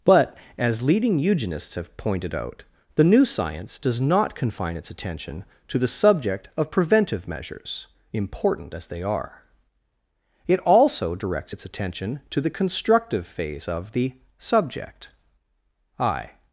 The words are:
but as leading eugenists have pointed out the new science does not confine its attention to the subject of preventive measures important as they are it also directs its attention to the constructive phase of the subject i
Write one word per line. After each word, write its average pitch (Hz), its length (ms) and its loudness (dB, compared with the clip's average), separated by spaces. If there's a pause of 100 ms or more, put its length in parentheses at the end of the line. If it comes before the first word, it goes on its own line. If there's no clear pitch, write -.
but 180 340 6 (200)
as 117 240 0
leading 190 380 2
eugenists 135 560 -2
have - 220 -8
pointed 90 360 -2
out 62 300 -8 (320)
the 151 80 6
new 220 220 8
science 80 540 -6
does 120 220 -2
not 175 340 2
confine 95 400 -2
its 80 140 -10
attention 85 560 -8 (220)
to - 120 -2
the 123 80 2
subject 127 720 2
of 151 140 -2
preventive 180 560 2
measures - 600 -10 (260)
important 104 600 -2
as 82 140 -10
they 87 140 -8
are 95 400 -6 (1080)
it 180 100 4
also 185 540 4
directs 90 400 -4
its - 140 -12
attention 98 540 -6 (100)
to 143 100 0
the 151 80 -2
constructive 190 800 0
phase 76 420 -8
of 90 240 -6
the 127 220 -2 (240)
subject - 720 -4 (880)
i 78 320 -2 (220)